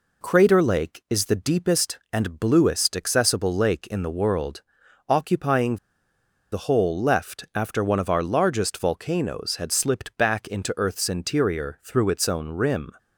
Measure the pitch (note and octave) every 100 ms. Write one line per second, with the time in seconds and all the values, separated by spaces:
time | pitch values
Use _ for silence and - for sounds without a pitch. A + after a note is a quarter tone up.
0 | _ _ - F3+ G3+ F#3+ C#3 F2 D#2+ -
1 | _ G#2+ - G2 C#3+ F3 F3+ E3+ - -
2 | _ A2 F#2 D#2+ A2+ D#3 A#2+ D#2 - F#2
3 | - B2+ A#2+ G#2 F#2+ F2+ A2 E2+ - G#2
4 | E2+ E2+ G#2+ F2+ C#2+ - _ _ _ _
5 | - C#3+ - F3 C#3 C3+ A#2+ A2+ _ _
6 | _ _ _ _ _ F#2 - C3 F2+ E2
7 | B2+ A2 - - - G#2+ A2 - G2+ G2+
8 | F#2+ E2+ E2+ B2+ F#3+ A#2+ F#2+ - F2+ E2
9 | - F3 A2+ A#1+ - - E2 - C3+ B2+
10 | - - A2+ A2 - G#2 F#2+ - G2 -
11 | - F2+ E2+ D3 A#2 D#2+ C#2+ - - B2+
12 | G2+ E2+ - E2+ D#2 E2 C3+ A2 C2+ -
13 | _